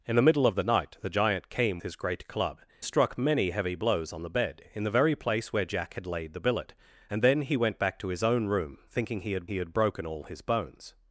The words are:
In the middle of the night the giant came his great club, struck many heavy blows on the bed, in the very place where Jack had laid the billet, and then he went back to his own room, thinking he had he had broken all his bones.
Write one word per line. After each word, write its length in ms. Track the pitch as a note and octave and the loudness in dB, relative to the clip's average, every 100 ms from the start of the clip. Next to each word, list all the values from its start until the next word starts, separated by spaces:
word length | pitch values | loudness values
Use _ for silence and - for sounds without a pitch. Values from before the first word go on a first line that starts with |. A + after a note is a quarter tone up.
In 100 | - | 2
the 60 | A2+ | 6
middle 260 | C3+ D3 B2 | 6 6 4
of 80 | |
the 80 | F#2+ | 4
night 340 | F#2+ A2+ D2 - | 2 2 0 -8
the 80 | F#2+ | -4
giant 400 | G2+ G#2+ F#2+ - | 2 2 0 -4
came 300 | - A#2 F2 | -2 0 0
his 140 | F#2 - | -8 -6
great 320 | F#2 F2+ - | -6 -6 -6
club, 320 | A2 F2 C#2+ _ _ | -2 -2 -4 _ _
struck 320 | - D#3 B2+ - | -2 2 2 2
many 340 | C#3 D3 F2+ | 0 2 0
heavy 240 | F#2+ F#2 | -2 -4
blows 380 | F2 A2 F#2 D#2+ | -2 0 0 -2
on 100 | E2 | -8
the 80 | E2 | -4
bed, 320 | B2 G#2 - - | -2 -2 -6 -14
in 100 | G#2+ | -6
the 60 | G#2 | 0
very 240 | A2 D#3 | 2 2
place 380 | D3 - A2 - | 0 0 -2 -2
where 120 | G#2+ | -2
Jack 300 | F2+ F#2+ E2+ | -2 -4 -4
had 120 | - F2 | -8 -6
laid 260 | E2+ D#2+ | -6 -6
the 80 | - | -2
billet, 340 | A#2+ A2 D#2 - - - - | -2 -2 -4 -18 -20 -20 -6
and 140 | G#2+ | 2
then 200 | B2 C#3+ | 4 4
he 140 | C3+ C#3 | 0 2
went 220 | A2+ - | 2 2
back 200 | G2 - | -2 -2
to 100 | F#2+ | -6
his 140 | F2 | 0
own 240 | A2+ A#2+ G#2 | 2 2 2
room, 320 | G2+ D2+ C#2 - | 0 -2 -10 -6
thinking 320 | - A2+ A2 | -4 -4 -4
he 120 | G#2+ | -4
had 160 | F#2+ | -6
he 120 | F2 F#2+ | -4 -4
had 160 | E2+ | -2
broken 320 | A2 A2 - | 2 2 0
all 180 | D#2+ D#2 | -6 -8
his 180 | D2 D#2 | -10 -10
bones. 520 | - A#2 D#2 - - _ _ | -2 -2 -2 -12 -20 _ _